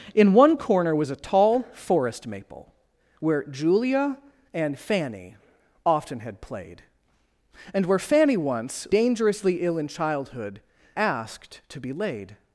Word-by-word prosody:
In 205 -2 +6
one 290 +8 +8
corner 180 - +1
was 150 -2 -1
a 140 - -6
tall 210 - +3
forest 125 - -2
maple, 100 -3 -15 0.5
where 155 -3 -1
Julia 230 - 0 0.4
and 155 -5 -3
Fanny 125 - -5 0.5
often 150 -6 0
had 110 -4 -14
played, - - -14 0.9
and 195 -1 0
where 190 +1 +2
Fanny 295 +3 +3
once, 135 -5 -5
dangerously 210 -5 +1
ill 170 -2 -1
in 150 -2 -5
childhood, 135 - -6 0.3
asked - - -4
to - - -14
be 130 - -9
laid. 105 - -8
165 Hz, 130 wpm, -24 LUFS, 135-210 Hz, 0.9 s, one